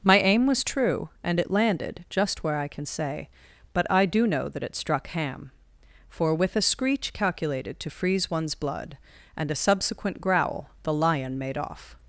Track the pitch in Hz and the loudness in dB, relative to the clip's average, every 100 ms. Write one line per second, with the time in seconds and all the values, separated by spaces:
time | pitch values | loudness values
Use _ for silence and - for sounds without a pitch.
0 | 190 190 190 220 262 262 - - 233 135 | 6 6 6 4 4 2 0 2 2 2
1 | 156 _ 175 170 - 196 226 185 - - | -4 _ -2 0 2 2 2 0 -4 -10
2 | - - 196 - 156 151 143 - 147 - | -6 -2 0 -2 -2 -2 -4 -8 -8 -4
3 | 147 147 - - - - - 185 175 185 | -4 -6 -10 -18 -20 -20 -4 -2 2 4
4 | 190 214 233 147 131 - - - - 143 | 4 4 4 2 -2 -4 -6 -6 -2 -2
5 | - 170 147 131 135 - _ _ - - | -2 -4 -4 -6 -14 -20 _ _ -20 -20
6 | - - 160 160 185 220 - - 262 277 | -20 -2 0 2 2 2 0 0 0 0
7 | - - 196 - 156 135 107 135 151 - | -4 -2 -2 0 -4 -4 -6 -8 -10 -2
8 | 180 190 - 160 160 - 143 85 - 139 | 0 2 0 -2 -2 -2 -4 -4 -8 -14
9 | - - - - 151 147 - 196 - - | -20 -20 -14 -6 -4 0 2 2 0 -4
10 | 196 - 190 180 - - - - - 151 | -6 -2 2 2 2 -4 -10 -8 -2 2
11 | 160 151 131 131 135 135 - - - - | 2 2 -2 -4 -4 -4 -6 -10 -16 -20